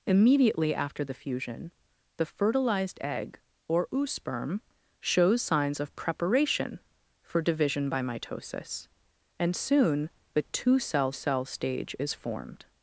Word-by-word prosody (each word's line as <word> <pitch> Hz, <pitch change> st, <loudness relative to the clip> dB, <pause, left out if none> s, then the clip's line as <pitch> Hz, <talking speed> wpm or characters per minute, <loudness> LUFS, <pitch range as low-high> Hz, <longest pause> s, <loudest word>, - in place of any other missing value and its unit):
Immediately 210 Hz, -, +6 dB
after 145 Hz, +1 st, -3 dB
the 135 Hz, -1 st, -6 dB
fusion 130 Hz, +4 st, -6 dB, 0.5 s
the 165 Hz, -, +1 dB
fertilized 205 Hz, 0 st, +1 dB
egg -, -, -5 dB, 0.3 s
or 170 Hz, +2 st, +2 dB
oosperm 265 Hz, -, -2 dB, 0.4 s
shows 185 Hz, +7 st, +4 dB
signs 145 Hz, -5 st, +1 dB
of 145 Hz, 0 st, -5 dB
preparation 200 Hz, -, +1 dB, 0.4 s
for 170 Hz, -, 0 dB
division 150 Hz, -4 st, +1 dB
by 135 Hz, -1 st, -1 dB
mitosis 120 Hz, -2 st, -6 dB, 0.5 s
and 175 Hz, 0 st, +1 dB
soon 160 Hz, -, +3 dB, 0.2 s
the 150 Hz, -, +3 dB
two 255 Hz, +1 st, +4 dB
cell 140 Hz, -, +1 dB
cell 135 Hz, -2 st, -1 dB
stage 130 Hz, -1 st, -4 dB
is 145 Hz, +1 st, -1 dB
formed. 65 Hz, -1 st, -8 dB
160 Hz, 120 wpm, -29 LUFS, 140-205 Hz, 0.5 s, Immediately